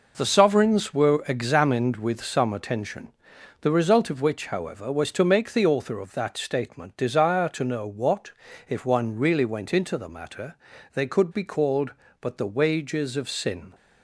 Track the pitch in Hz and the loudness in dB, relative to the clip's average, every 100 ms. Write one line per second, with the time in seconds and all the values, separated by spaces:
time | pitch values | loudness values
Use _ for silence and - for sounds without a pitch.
0 | _ - 127 - 202 208 214 214 - 139 | _ -6 2 6 6 6 4 2 0 2
1 | 147 151 - 127 117 151 147 120 123 110 | 4 4 0 -4 2 4 4 2 0 0
2 | 113 113 - - 117 101 - 117 101 - | -4 -4 -2 0 0 -2 -6 -6 -6 -12
3 | - _ _ - - _ 151 165 165 226 | -16 _ _ -20 -20 _ 0 0 4 2
4 | 226 135 147 151 - 98 82 95 107 143 | 2 -2 -2 -2 -8 -8 -8 -10 -4 -2
5 | 147 - 180 202 226 233 185 139 - 107 | -2 2 4 4 2 0 2 2 -2 -8
6 | 95 - 110 - - 127 117 - 90 - | -8 -6 -6 -8 -4 -4 -4 -10 -18 -4
7 | 127 147 160 185 170 - 127 120 104 101 | 0 2 2 2 -2 -4 -4 -4 -6 -2
8 | 131 202 - _ - - - 117 127 123 | 0 0 -6 _ -20 -20 -8 -6 2 2
9 | 113 107 147 160 120 110 95 180 170 156 | 2 0 0 2 0 -2 -2 -2 -2 -6
10 | 87 82 82 - 127 - _ - - - | -8 -14 -14 -12 -14 -14 _ -20 -10 -4
11 | 135 - 180 208 185 - 147 135 139 - | 0 2 0 -2 -6 0 0 0 -2 -8
12 | _ _ 120 - 104 110 156 160 143 156 | _ _ -10 -6 -4 0 0 0 -4 -4
13 | 139 135 123 - - 90 92 - _ _ | -4 -6 -6 -6 -6 -6 -12 -20 _ _